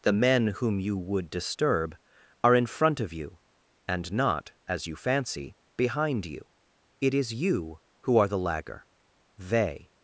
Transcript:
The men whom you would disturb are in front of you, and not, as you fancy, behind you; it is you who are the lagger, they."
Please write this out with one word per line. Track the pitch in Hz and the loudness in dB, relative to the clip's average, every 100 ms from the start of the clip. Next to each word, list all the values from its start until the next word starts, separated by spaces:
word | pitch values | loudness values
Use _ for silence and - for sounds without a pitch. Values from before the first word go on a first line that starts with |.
The | 110 | 2
men | 101 123 131 110 | 4 4 4 2
whom | 98 120 98 | 0 0 0
you | 98 98 | -2 -4
would | 90 98 85 | -2 -4 -2
disturb | 90 - - 151 92 82 80 _ _ _ _ | -6 -6 -2 0 2 -2 -8 _ _ _ _
are | 120 | 4
in | 123 | 4
front | 120 - 160 170 | 2 0 0 0
of | 98 | -4
you, | 82 76 92 _ _ _ _ - | -6 -10 -14 _ _ _ _ -4
and | 90 87 | -4 -2
not, | 104 135 78 - _ - | 0 0 0 -6 _ -6
as | 87 85 | -6 -6
you | 78 | -6
fancy, | 127 139 127 - 69 - _ - | -2 -2 -2 -8 -10 -14 _ -2
behind | 127 127 156 123 85 | -2 0 -2 -2 -4
you; | 69 - _ _ _ _ _ | -10 -14 _ _ _ _ _
it | 135 | 0
is | 135 120 | 2 -2
you | 117 185 120 80 80 _ _ | -2 0 0 -2 -12 _ _
who | - 117 | 4 4
are | 101 | 4
the | 98 | 2
lagger, | 90 78 76 53 _ _ _ _ _ - | 0 -2 -6 -16 _ _ _ _ _ -16
they." | 92 117 95 69 - _ | 0 2 2 -4 -16 _